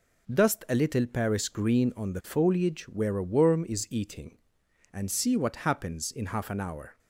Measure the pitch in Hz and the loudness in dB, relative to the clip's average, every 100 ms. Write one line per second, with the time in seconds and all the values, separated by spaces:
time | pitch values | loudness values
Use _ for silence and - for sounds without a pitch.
0 | _ _ - 127 214 - - 123 151 127 | _ _ -4 4 4 2 0 2 2 2
1 | 120 123 113 107 - - 107 120 123 113 | 0 0 2 0 -2 0 2 4 2 0
2 | 101 92 - 151 170 180 180 160 - 98 | -6 -6 -4 2 2 2 0 -4 -10 -2
3 | 107 101 90 120 160 160 165 107 - 117 | 0 0 0 4 4 4 -2 -6 -4 -4
4 | 101 - 71 _ _ _ _ _ _ 98 | -4 -10 -14 _ _ _ _ _ _ -8
5 | 98 - 240 247 120 - 160 139 85 82 | -4 -2 0 0 0 -2 -2 -2 -4 -6
6 | - - 98 110 - 101 92 76 67 _ | -8 -6 -4 -4 -4 -6 -6 -8 -14 _